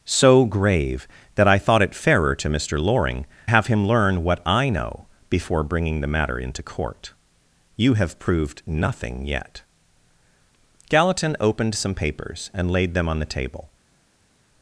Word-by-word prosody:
"So 130 -1 +7
grave 95 - 0 0.3
that 105 -1 +5
I 100 0 +7
thought 110 +2 +4
it 95 - +2
fairer - - +3
to - - -4
Mister 75 -1 -2
Loring 65 0 -1 0.2
have 110 -2 +4
him 105 -4 +1
learn 95 -7 +2
what 90 -1 -1
I 120 +11 +2
know, 110 - -5 0.2
before 90 -2 -1
bringing 80 0 -3
the 70 - -4
matter 75 -5 -2
into 65 +1 -9
court." - - -10 0.6
"You 130 +4 +4
have 100 -6 -2
proved 80 -5 -3
nothing 65 -5 -4
yet." 70 -2 -7 1.3
Gallatin 160 0 +3
opened 110 +1 0
some 100 -2 -2
papers 90 -5 -7
and 90 0 -3
laid 90 -1 0
them 85 -2 -1
on 80 -1 -3
the 75 0 -6
table. 65 -4 -9
90 Hz, 150 wpm, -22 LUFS, 75-110 Hz, 1.3 s, So